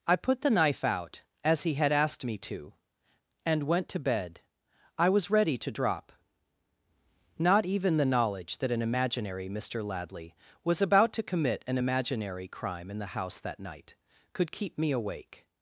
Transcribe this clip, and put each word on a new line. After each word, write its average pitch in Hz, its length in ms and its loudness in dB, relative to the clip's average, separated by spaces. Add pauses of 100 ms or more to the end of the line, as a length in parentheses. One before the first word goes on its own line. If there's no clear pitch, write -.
I 175 80 4
put 254 260 0
the 294 80 2
knife 165 340 4
out, 92 380 -4 (220)
as 156 180 4
he 156 140 -2
had 147 160 2
asked 147 340 0
me 113 140 -2
to, 87 340 -8 (720)
and 156 200 2
went 170 260 0
to 175 100 -4
bed. 104 400 -2 (580)
I 175 120 4
was 190 200 2
ready 196 280 4
to - 140 -4
drop. 107 420 -2 (1200)
Not 185 280 4
even 185 320 2
the 135 120 4
knowledge 107 480 0
that 123 140 -2
an 117 100 0
imaginary 113 680 -2
Mister 104 340 -6
Ladley 90 520 -8 (280)
was 170 160 0
about 202 340 6
to - 160 -6
commit 147 380 0
an 127 100 0
imaginary 120 720 -2
crime 92 440 -6
in 104 80 -6
the 101 180 -6
house 92 220 -6
that 90 200 -8
night 82 360 -12 (380)
could 175 180 -2
keep - 260 -8
me 151 140 0
awake. 101 560 -6 (140)